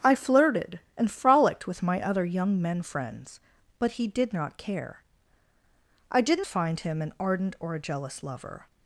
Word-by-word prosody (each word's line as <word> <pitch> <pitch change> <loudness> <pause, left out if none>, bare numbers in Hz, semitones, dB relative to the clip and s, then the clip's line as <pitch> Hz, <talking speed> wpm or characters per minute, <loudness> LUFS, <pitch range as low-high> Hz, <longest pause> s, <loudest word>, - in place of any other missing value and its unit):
I 265 +1 +8
flirted 275 +4 +3 0.2
and 225 -3 0
frolicked 265 -3 +5
with 180 0 -7
my 180 +1 0
other 195 -2 0
young 185 +2 0
men 170 +1 -2
friends, 170 - -9 0.4
but 235 -1 0
he 235 -1 -3
did 250 +3 -1
not 150 -6 -5
care. 205 -2 -7 1.1
I 250 - +5
did 335 +8 +2
find 165 - -2
him 160 -2 -4
an 155 - -7
ardent 190 0 -2
or 165 0 -6
a 160 - -5
jealous 140 -3 -7
lover. 130 -3 -11
190 Hz, 170 wpm, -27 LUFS, 165-235 Hz, 1.1 s, I